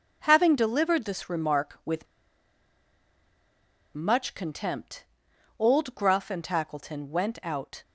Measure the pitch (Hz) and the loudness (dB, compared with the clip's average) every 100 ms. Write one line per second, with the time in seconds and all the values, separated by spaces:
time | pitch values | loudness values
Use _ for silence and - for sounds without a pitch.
0 | _ _ - 311 349 269 220 247 320 330 | _ _ 4 6 6 4 2 2 2 0
1 | 208 185 - 170 156 143 143 - - 160 | 0 -8 -6 -4 0 0 0 -10 -6 -6
2 | - _ _ _ _ _ _ _ _ _ | -6 _ _ _ _ _ _ _ _ _
3 | _ _ _ _ _ _ _ _ _ 151 | _ _ _ _ _ _ _ _ _ -6
4 | 175 254 - - 170 147 190 131 - - | 0 0 -2 -8 -8 -4 -6 -6 -8 -18
5 | _ _ _ _ _ _ 220 277 277 - | _ _ _ _ _ _ 2 2 0 -2
6 | 202 190 - 180 - 175 151 147 - 147 | 0 0 -2 -8 -2 -2 -2 -10 -10 -10
7 | 143 160 208 226 175 147 139 - _ | -4 -2 -2 -6 -6 -6 -8 -16 _